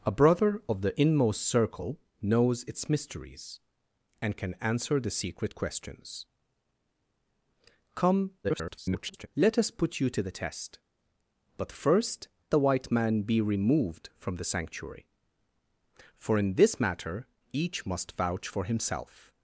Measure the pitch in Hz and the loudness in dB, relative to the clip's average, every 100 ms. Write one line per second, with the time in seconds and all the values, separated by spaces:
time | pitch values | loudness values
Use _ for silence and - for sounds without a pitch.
0 | - 98 147 175 208 202 - 98 98 - | -2 6 6 6 2 0 -4 -2 0 4
1 | 147 156 117 - - 123 110 - 90 151 | 4 6 4 2 2 2 2 -2 -8 -8
2 | _ _ 101 117 123 123 - - - 151 | _ _ 2 4 4 2 -6 -10 -2 -2
3 | - 80 65 65 - - _ _ _ _ | -2 -12 -12 -16 -16 -18 _ _ _ _
4 | _ _ 107 - 95 87 113 120 - 143 | _ _ -6 -4 -6 -2 -2 0 0 0
5 | 113 - 92 - 104 - 92 - - - | 0 -4 -6 -4 -6 -4 -6 -6 -12 -14
6 | - - - _ _ _ _ _ _ _ | -16 -16 -16 _ _ _ _ _ _ _
7 | _ _ _ _ _ _ _ _ _ - | _ _ _ _ _ _ _ _ _ 0
8 | 180 190 190 _ 98 95 90 - - 95 | 2 4 0 _ -2 -2 -4 -6 -2 -2
9 | - - - - 202 120 107 - - - | -4 -12 -8 2 2 2 -2 -2 -2 0
10 | 131 117 92 - 82 - - - _ _ | -2 0 -4 -6 -8 -8 -16 -18 _ _
11 | _ _ _ _ _ - 95 - 139 190 | _ _ _ _ _ -8 -8 -2 2 4
12 | 233 - - _ _ 156 139 135 - 117 | 2 -10 -16 _ _ 2 4 2 2 2
13 | 113 110 101 113 107 101 104 156 98 80 | 2 0 2 2 2 2 4 4 2 -4
14 | - _ - 90 87 90 80 - 67 - | -18 _ -8 -6 -4 -4 -6 -10 -12 -14
15 | _ _ _ _ _ _ _ _ _ - | _ _ _ _ _ _ _ _ _ -20
16 | - _ - 107 101 95 202 - 104 87 | -20 _ -2 0 2 4 4 4 -4 -2
17 | 82 95 - _ _ 135 170 - 92 87 | -6 -8 -10 _ _ -4 -4 -4 -6 -6
18 | - - 90 87 - 104 92 113 - 67 | -6 -4 -2 -2 -6 -6 -2 -4 -2 -6
19 | - - - _ | -8 -18 -20 _